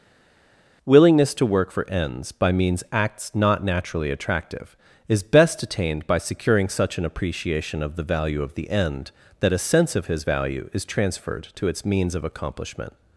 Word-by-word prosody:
Willingness 145 0 +8
to 140 -2 +1
work 95 -4 +1
for - - -5
ends 75 -9 -4
by 90 - +1
means 90 -1 0
acts 105 -1 -2
not 105 -2 +3
naturally 90 -5 -3
attractive 70 - -5 0.3
is 110 -3 +1
best 155 - +6
attained 80 -9 -4
by - - +2
securing 105 -5 +1
such 95 -2 -2
an 90 - -4
appreciation 80 -2 -4
of 75 +2 -7
the 85 - -4
value 80 -2 -2
of 70 - -8
the - - -8
end 80 -10 -2 0.3
that 100 -2 +3
a 90 - +1
sense 165 - +3
of - - -2
his 80 -3 -4
value 70 -3 -3
is - - -4
transferred - - -4
to - - -4
its - - -4
means 95 -3 0
of 85 -4 -5
accomplishment. 80 - -9
90 Hz, 175 wpm, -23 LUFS, 80-105 Hz, 0.3 s, Willingness